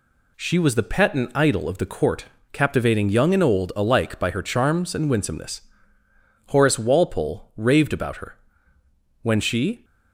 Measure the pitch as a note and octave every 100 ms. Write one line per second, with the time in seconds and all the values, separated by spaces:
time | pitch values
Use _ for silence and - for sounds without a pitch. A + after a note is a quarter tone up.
0 | _ _ _ _ - F3 D#3+ A#2 - -
1 | G3+ D3+ B2 - D#3 G2 D#2 F#2+ G2 -
2 | C3+ D#2+ - _ _ - C#3+ C3 A#2 G#2+
3 | G2+ G#2+ D3+ G3 D#3+ F#2+ F2+ G#2 G#2 B2
4 | E2+ - F#2 F2+ - B2+ C#3+ E3 F3+ A#2+
5 | D3+ A2+ - D#2 - - - _ _ _
6 | _ _ _ _ _ C#3 C3+ A#2+ A2+ D3
7 | E3+ - D2+ E2+ - - A2 D3+ D3 E2+
8 | D2 - - - _ _ _ _ _ _
9 | _ _ A2+ A2 - A#2 D#3+ A#3+ _ _
10 | _